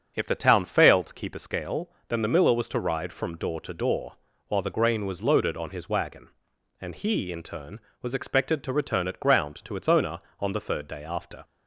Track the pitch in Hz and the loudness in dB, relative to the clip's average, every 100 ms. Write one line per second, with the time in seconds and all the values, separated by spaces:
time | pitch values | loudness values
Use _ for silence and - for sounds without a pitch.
0 | _ - - 101 127 110 90 - 156 95 | _ -8 -2 2 6 6 4 6 8 6
1 | 87 - 95 - - 90 78 127 175 _ | 2 -8 -8 -8 -6 -6 -2 -4 -6 _
2 | _ 117 110 156 156 120 117 123 90 80 | _ -2 2 4 4 2 0 -2 0 -2
3 | 90 - 98 85 92 82 - 85 127 87 | -4 -6 -6 -4 -4 -4 -8 -4 0 -2
4 | 62 - _ _ _ 101 95 104 117 110 | -4 -16 _ _ _ -2 -2 0 2 2
5 | 101 90 113 151 87 80 80 92 85 101 | -2 -2 2 2 2 -4 -6 -6 -2 -2
6 | 78 - 64 _ _ _ _ _ 92 85 | -2 -10 -20 _ _ _ _ _ -10 -4
7 | 208 202 90 85 - 80 73 104 _ _ | -2 0 -2 -6 -8 -10 -10 -14 _ _
8 | 123 120 - 135 131 151 - 135 139 101 | -6 -6 0 -2 0 -4 -2 -4 0 -2
9 | 90 - 135 120 73 73 - 98 - 165 | -2 -2 2 4 2 -10 -8 -4 2 2
10 | 85 82 _ _ 101 101 - 80 73 76 | 2 -6 _ _ -2 -2 -4 -4 -4 -10
11 | 76 87 - - - _ | -6 -6 -6 -18 -18 _